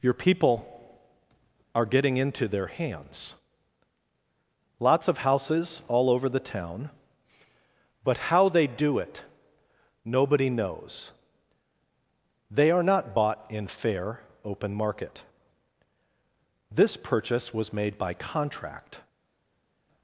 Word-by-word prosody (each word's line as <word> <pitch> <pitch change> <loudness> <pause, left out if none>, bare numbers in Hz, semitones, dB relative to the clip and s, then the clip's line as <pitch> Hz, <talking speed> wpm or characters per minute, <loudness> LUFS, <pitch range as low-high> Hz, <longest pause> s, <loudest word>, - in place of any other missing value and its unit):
Your 125 -1 +3
people 175 - +3 1.1
are 115 0 +3
getting 130 +3 +3
into 135 -1 0
their 100 -2 -3
hands 85 - -8 1.4
lots - - +4
of - - +2
houses 155 +5 0
all 125 0 +3
over 125 +2 +3
the 135 0 0
town; 100 - -8 1.1
but - - +2
how 185 +3 +5
they 170 -4 +5
do 145 +2 0
it - - -6 0.8
nobody 135 +3 +3
knows. 110 -6 -5 1.4
They 145 +9 +5
are 175 +1 +4
not 190 +2 +2
bought 110 -1 +1
in 105 -2 -6
fair - - -4 0.2
open 100 0 -6
market." 105 0 -5 1.5
"This - - +4
purchase 120 +1 -2
was 110 -1 -4
made 105 0 -3
by 90 -1 -3
contract 145 - -7
125 Hz, 105 wpm, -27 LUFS, 105-145 Hz, 1.5 s, how